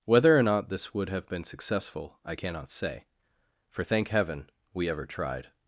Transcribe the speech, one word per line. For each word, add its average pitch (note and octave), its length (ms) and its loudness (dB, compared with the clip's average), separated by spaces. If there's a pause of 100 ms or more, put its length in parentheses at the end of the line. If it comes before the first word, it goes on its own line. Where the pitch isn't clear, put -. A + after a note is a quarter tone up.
Whether C3+ 320 8
or C3 60 6
not G#2 260 2
this - 240 -6
would G2 160 -2
have F#2 200 -6
been F2 140 -6
successful - 800 -6
I E2 100 -8
cannot E2 380 -8
say, D2 340 -6 (640)
for - 140 -6
thank A2 260 0
Heaven E2 400 -2 (240)
we F2 160 -2
ever D#2 160 -4
tried. C2+ 440 -8 (180)